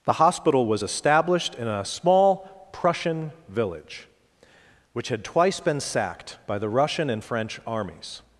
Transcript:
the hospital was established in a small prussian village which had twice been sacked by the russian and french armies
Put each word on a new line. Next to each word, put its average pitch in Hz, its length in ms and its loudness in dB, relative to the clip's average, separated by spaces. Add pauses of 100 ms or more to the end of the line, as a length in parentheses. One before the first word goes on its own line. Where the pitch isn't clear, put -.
the - 80 2
hospital 156 520 4
was 107 180 0
established 160 720 2
in 117 120 -6
a 101 160 -2
small 185 880 2
prussian 160 600 -2 (160)
village 95 600 -6 (880)
which - 160 -6
had 110 140 -2
twice 185 360 2
been 151 200 0
sacked - 680 -4
by 104 120 -4
the 107 100 -4
russian 143 420 0
and 107 120 -4
french 110 460 -6
armies 104 560 -8 (180)